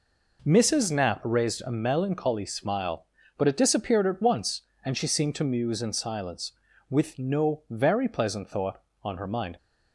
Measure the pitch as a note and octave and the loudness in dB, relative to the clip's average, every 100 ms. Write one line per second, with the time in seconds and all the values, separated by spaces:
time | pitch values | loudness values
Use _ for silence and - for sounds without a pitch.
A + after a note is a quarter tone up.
0 | _ _ _ _ C#3+ F#3 A#3+ D#4 G3+ D3 | _ _ _ _ 4 6 6 2 2 2
1 | B2+ G2+ A#2 A#2+ A#2 - - A2+ A#2 D3 | 2 0 0 2 0 -2 -6 -2 0 0
2 | G3 F3+ C3+ A2 G2 - G#2 G2+ F2+ D#2+ | 0 -2 -2 -2 -4 -6 -4 -2 -2 -4
3 | _ _ _ - C#3+ C#3 C4 C4 - A3 | _ _ _ 0 2 4 2 2 2 2
4 | F#3+ F#3 A#3 D#3 F#2+ - _ _ C3+ C3+ | 2 2 2 2 -4 -8 _ _ -6 -4
5 | D3+ - D3 - D3 B2 A#2 A2 A2+ - | -2 0 -2 -2 -2 0 0 -2 -2 -4
6 | A#2 A2 F#2 E2 - _ _ _ _ C3+ | -4 -6 -8 -8 -12 _ _ _ _ 0
7 | D3+ - C3 C#3+ D#3 D3+ _ A2+ C#3 A3 | 0 -6 -4 0 0 -2 _ 2 4 4
8 | B3+ - A2 G#2 F#2 G2+ F#2+ - _ _ | 0 0 -2 -2 -6 -4 -4 -6 _ _
9 | G#2 F#2+ F#2+ A2+ F#2 E2 _ _ _ | -8 -6 -4 -4 -6 -10 _ _ _